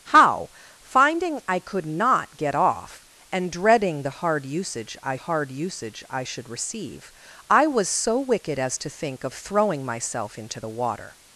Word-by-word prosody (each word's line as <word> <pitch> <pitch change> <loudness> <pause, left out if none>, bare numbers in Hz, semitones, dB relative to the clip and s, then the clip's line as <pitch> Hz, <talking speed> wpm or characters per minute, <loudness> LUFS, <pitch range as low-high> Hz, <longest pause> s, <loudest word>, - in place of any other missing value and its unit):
How, 305 +1 +7 0.3
finding 295 +2 +4
I 185 -1 +1
could 185 0 -6
not 190 +12 +1
get - - -2
off, - - 0 0.3
and 180 -1 -2
dreading 190 -3 +4
the 140 - -4
hard 150 0 -2
usage 135 - -6
I 135 -1 -4
hard 150 0 -3
usage 130 - -8
I 130 -1 -5
should 130 -1 -9
receive, 125 - -7 0.4
I - - +8
was 225 - +1
so 235 +8 +2
wicked 210 - -1
as 130 -1 -1
to 155 - -6
think 140 -3 -8
of 135 - -6
throwing 200 -8 0
myself 120 -1 -5
into 110 0 -9
the 110 - -10
water. 115 +1 -5
160 Hz, 165 wpm, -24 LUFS, 130-210 Hz, 0.4 s, I